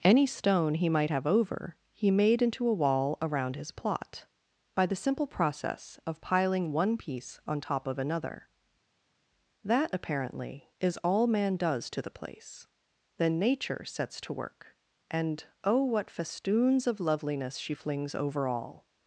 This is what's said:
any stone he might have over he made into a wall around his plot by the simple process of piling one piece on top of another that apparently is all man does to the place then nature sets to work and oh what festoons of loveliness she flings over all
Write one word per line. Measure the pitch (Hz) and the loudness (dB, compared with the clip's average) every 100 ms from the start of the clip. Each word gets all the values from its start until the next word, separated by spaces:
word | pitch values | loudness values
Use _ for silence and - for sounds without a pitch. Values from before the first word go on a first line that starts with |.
any | 190 254 | 8 6
stone | 277 - 202 185 156 | 6 2 2 4 2
he | 156 170 | 2 2
might | 160 151 | 2 2
have | 143 143 | 0 2
over | 208 208 - - - _ | 2 2 -4 -8 -14 _
he | _ 202 | _ 2
made | 190 208 240 | 4 4 4
into | 240 - 240 | 2 0 0
a | |
wall | 202 143 135 139 - | 2 2 2 0 -2
around | 160 147 131 | -2 0 -2
his | 139 143 | -4 -10
plot | - 220 - - - - _ _ _ _ | -6 -4 -4 -6 -16 -20 _ _ _ _
by | - 185 | 0 0
the | |
simple | 185 269 269 285 | 2 0 0 -4
process | - 160 139 - - - - - | 0 0 0 -6 -6 -12 -10 -8
of | 160 | -8
piling | - 185 190 185 170 | 0 2 2 0 0
one | 147 196 226 | 0 0 0
piece | - 127 - - | -4 -8 -8 -14
on | - 151 | -4 -4
top | - 139 | -2 -4
of | 131 131 | -2 -4
another | 135 165 156 - - _ _ _ _ _ _ _ _ _ _ _ | -2 -2 -4 -10 -16 _ _ _ _ _ _ _ _ _ _ _
that | 196 247 311 | 0 0 0
apparently | 180 - 143 127 131 123 139 _ _ | -4 -2 -2 -2 -6 -10 -10 _ _
is | 180 170 | -2 0
all | 175 202 240 | 0 2 2
man | 214 202 185 | 2 2 0
does | 170 127 - | 0 -2 -4
to | - | -8
the | - | -8
place | - - - - - - _ _ _ _ - | -10 -14 -14 -18 -20 -20 _ _ _ _ -2
then | 165 165 | 0 2
nature | 214 262 - - | 2 0 -2 -6
sets | - - 127 - | -8 -6 -6 -6
to | - | -8
work | 135 - _ - _ _ _ _ | -6 -6 _ -20 _ _ _ _
and | 165 160 151 - _ | -2 -2 -4 -10 _
oh | 196 247 | 0 2
what | 269 220 196 | 2 0 -2
festoons | - 165 - - 220 254 262 247 | -6 -6 -6 0 2 4 4 2
of | 214 | 0
loveliness | 165 156 147 143 131 - | 0 0 0 -2 -4 -6
she | - | -6
flings | 147 151 143 143 | -4 -2 -2 -2
over | - 143 143 131 | -2 -2 0 -2
all | 120 - - _ _ | -2 -6 -16 _ _